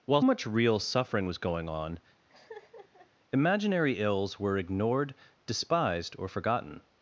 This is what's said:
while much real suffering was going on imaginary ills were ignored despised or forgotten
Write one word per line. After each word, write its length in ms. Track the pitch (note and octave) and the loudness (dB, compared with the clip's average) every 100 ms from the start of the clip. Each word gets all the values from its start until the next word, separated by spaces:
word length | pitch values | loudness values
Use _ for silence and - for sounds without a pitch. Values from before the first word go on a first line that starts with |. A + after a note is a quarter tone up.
| - | 4
while 160 | C#3+ | 4
much 240 | C4 B3+ A2+ | 4 2 0
real 320 | G#2+ A#2 G#2+ | 2 4 4
suffering 480 | - B2+ B2+ A2 F#2 | 0 -2 0 -2 -2
was 100 | E2+ | -2
going 320 | F#2 E2+ E2 | -2 -2 -4
on 300 | D#2 D#2 E2 _ _ _ - - G#4+ - A4+ - - - _ _ | -6 -6 -8 _ _ _ -20 -20 -20 -18 -20 -20 -20 -20 _ _
imaginary 640 | C3+ D#3+ G#3 G#3 F3+ D3+ G#2 | 2 2 2 0 2 0 2
ills 420 | G#2 G2 G2 - | 0 0 -2 -2
were 160 | G2+ G2 | 0 0
ignored 580 | F2+ F#2+ A2+ B2+ C#3+ - - _ | 0 0 0 0 -2 -8 -20 _
despised 720 | - A#2 - E3+ C3 E2+ E2+ - | -8 -6 -2 0 0 -2 -6 -10
or 80 | |
forgotten 580 | F#2 G2+ G#2+ A#2 - - _ _ | -8 -4 -2 -2 -4 -16 _ _